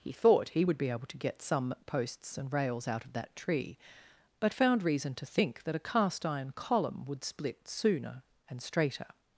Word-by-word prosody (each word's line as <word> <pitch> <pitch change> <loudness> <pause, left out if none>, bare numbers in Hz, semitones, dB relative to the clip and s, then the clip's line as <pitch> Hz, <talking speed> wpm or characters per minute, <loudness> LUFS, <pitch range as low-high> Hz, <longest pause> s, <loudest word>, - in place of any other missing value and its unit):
He - - -8
thought 230 - +7
he 165 +2 +3
would 175 -5 +2
be 135 -2 0
able 120 +3 -5
to - - -10
get - - -4
some 130 -6 0
posts 120 +2 -4
and 135 +1 -7
rails 125 -4 0
out 115 -1 -3
of - - -18
that - - -6
tree, - - -2 0.6
but 215 -1 +2
found 250 -6 +5
reason 145 -3 +1
to 130 +3 -9
think 120 - +1
that 160 0 -2
a 160 - -2
cast 200 -4 +1
iron 135 -4 -3
column 225 -9 0
would 140 -1 -7
split - - -6
sooner 175 - 0 0.3
and 125 -1 -10
straighter. 150 -5 0
145 Hz, 200 wpm, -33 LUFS, 130-175 Hz, 0.6 s, thought